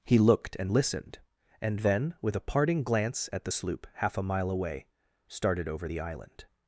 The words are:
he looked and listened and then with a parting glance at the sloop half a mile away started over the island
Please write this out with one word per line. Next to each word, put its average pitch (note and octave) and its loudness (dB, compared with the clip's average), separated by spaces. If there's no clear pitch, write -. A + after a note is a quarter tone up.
he B2 4
looked A2 6
and F#2+ -4
listened - -2
and G#2+ -2
then G#2+ 2
with G2+ -2
a F#2+ -2
parting D3+ 0
glance A2+ -2
at F#2 -6
the - -6
sloop - -4
half - -2
a F#2+ -2
mile F#2+ -2
away F2 -4
started F2 -2
over D#2 -6
the E2 -4
island D#2 -12